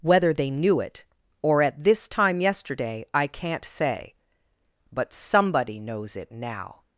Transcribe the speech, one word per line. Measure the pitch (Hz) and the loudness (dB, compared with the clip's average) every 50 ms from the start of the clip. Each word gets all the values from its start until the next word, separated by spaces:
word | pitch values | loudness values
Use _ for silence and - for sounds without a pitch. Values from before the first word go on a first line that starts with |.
Whether | - 160 180 190 175 170 156 | 4 6 4 6 6 4 2
they | 151 139 139 | 2 0 -2
knew | 135 143 160 202 185 127 | -2 0 2 2 2 2
it | 95 - _ - - _ _ _ _ _ _ _ | 0 -4 _ -18 -20 _ _ _ _ _ _ _
or | - 156 151 147 | 2 2 4 4
at | 147 139 - 147 147 | 4 2 0 2 4
this | 196 220 214 - | 4 4 4 2
time | - - - 202 190 180 180 | -4 0 0 2 2 2 2
yesterday | 180 196 202 - - - 139 123 123 113 113 110 - _ - | 0 0 0 0 -4 -6 -6 -6 -6 -6 -8 -10 -12 _ -2
I | 143 143 | -2 -2
can't | 143 - - - 170 165 - - | -2 -4 -8 -6 -6 -6 -6 -6
say, | - - - 160 139 113 90 - - _ _ _ _ _ _ _ _ _ _ _ _ _ _ _ _ | -10 -4 -2 0 -2 -2 -4 -8 -16 _ _ _ _ _ _ _ _ _ _ _ _ _ _ _ _
but | - 123 127 _ - | -6 -6 -4 _ -2
somebody | - - - - 202 202 196 165 139 123 113 107 107 | -4 -2 2 2 2 2 4 0 0 -2 -2 -8 -10
knows | 107 113 113 107 107 107 - | -10 -8 -8 -8 -8 -8 -8
it | 98 90 _ | -8 -10 _
now." | 117 113 120 120 110 101 92 - - _ _ _ _ | -12 -12 -10 -10 -10 -10 -12 -14 -16 _ _ _ _